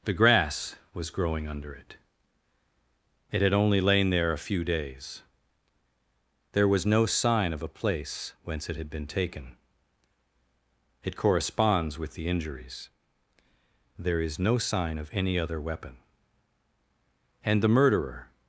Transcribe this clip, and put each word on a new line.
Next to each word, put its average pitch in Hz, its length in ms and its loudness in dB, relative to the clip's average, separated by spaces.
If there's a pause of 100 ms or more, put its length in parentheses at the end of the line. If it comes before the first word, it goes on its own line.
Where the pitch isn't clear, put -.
"The 104 100 -2
grass 90 600 2 (200)
was 82 160 -6
growing 80 360 -2
under 73 260 -8
it. - 240 -20 (1300)
It 98 120 2
had 95 100 4
only 101 260 4
lain 98 300 4
there 85 240 2
a 76 40 -2
few 90 260 -4
days. 76 580 -6 (1300)
There 104 140 4
was 98 180 2
no 110 200 4
sign 107 480 0
of 76 80 -6
a 82 60 -6
place - 680 -6 (100)
whence 78 240 -6
it 80 80 -6
had 78 140 -8
been 76 160 -8
taken. 76 520 -6 (1500)
It 92 120 -4
corresponds 90 840 0
with 78 160 -8
the 82 120 -6
injuries. 78 640 -6 (1080)
There 85 240 0
is 80 180 -2
no 110 180 2
sign 85 400 -2
of 76 140 -8
any 95 260 0
other 82 220 -2
weapon." 76 380 -8 (1500)
"And 107 180 2
the 107 60 4
murderer?" 104 640 2 (180)